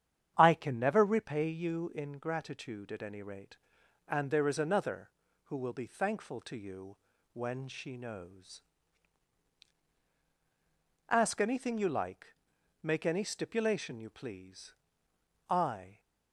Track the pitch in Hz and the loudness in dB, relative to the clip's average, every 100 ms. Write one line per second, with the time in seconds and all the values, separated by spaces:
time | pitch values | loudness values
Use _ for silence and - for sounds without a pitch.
0 | _ _ _ - 165 160 147 117 127 208 | _ _ _ 8 8 8 0 2 4 6
1 | 202 220 - 147 160 165 170 165 175 156 | 6 2 0 -2 -2 -2 -4 -4 -4 -6
2 | 143 143 160 160 151 139 - 107 101 107 | -8 -8 -4 -4 -6 -12 -8 -10 -8 -8
3 | 107 104 101 98 101 - _ _ _ _ | -8 -8 -10 -12 -14 -20 _ _ _ _
4 | - 151 139 151 143 143 156 202 147 92 | -4 -2 2 4 4 2 2 2 2 -6
5 | 104 _ _ _ _ 143 127 127 117 - | -10 _ _ _ _ -4 -4 -4 -10 -2
6 | 196 214 - 120 - 127 98 95 95 101 | -2 -2 -8 -10 -8 -10 -8 -10 -12 -16
7 | _ _ _ 120 120 127 135 - 147 123 | _ _ _ -4 -4 -4 -8 -10 -10 -10
8 | 120 104 90 95 90 - _ _ _ _ | -8 -8 -10 -16 -20 -20 _ _ _ _
9 | _ _ _ _ _ _ - _ _ _ | _ _ _ _ _ _ -20 _ _ _
10 | _ _ _ _ _ _ _ _ _ _ | _ _ _ _ _ _ _ _ _ _
11 | - 233 214 - 208 254 254 226 190 123 | 2 4 4 2 0 0 -2 0 0 0
12 | 90 95 - _ _ _ _ _ 156 156 | -2 -6 -20 _ _ _ _ _ -2 0
13 | 170 175 208 - 160 226 220 208 - 120 | 2 0 -2 -6 -4 0 2 0 -4 -10
14 | 110 - 127 95 92 95 - _ _ _ | -12 -10 -10 -10 -14 -18 -20 _ _ _
15 | _ _ _ _ - 180 160 104 92 107 | _ _ _ _ 0 2 2 -2 -10 -20
16 | _ _ _ | _ _ _